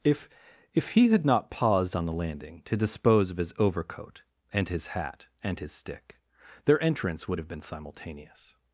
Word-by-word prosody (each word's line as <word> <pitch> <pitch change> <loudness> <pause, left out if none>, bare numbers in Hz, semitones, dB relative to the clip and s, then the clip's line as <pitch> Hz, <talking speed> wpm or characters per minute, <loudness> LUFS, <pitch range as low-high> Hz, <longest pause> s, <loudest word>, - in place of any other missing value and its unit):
If 145 -1 +2 0.4
if - - 0
he 235 +2 +7
had 220 -5 +5
not 135 -4 +3
paused 95 -6 +2
on 85 -1 -2
the 80 - -4
landing 80 -1 -7
to 110 - -2
dispose 110 -2 +4
of 90 - -10
his 85 -2 -3
overcoat 100 -4 -2 0.3
and 100 -3 0
his 85 -2 -1
hat - - -7 0.2
and - - -4
his - - -6
stick, - - -6 0.5
their 145 +1 +6
entrance 95 - -1
would 90 -2 -3
have 80 -1 -8
been 75 - -11
simultaneous. 75 -1 -12
90 Hz, 180 wpm, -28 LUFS, 80-115 Hz, 0.5 s, he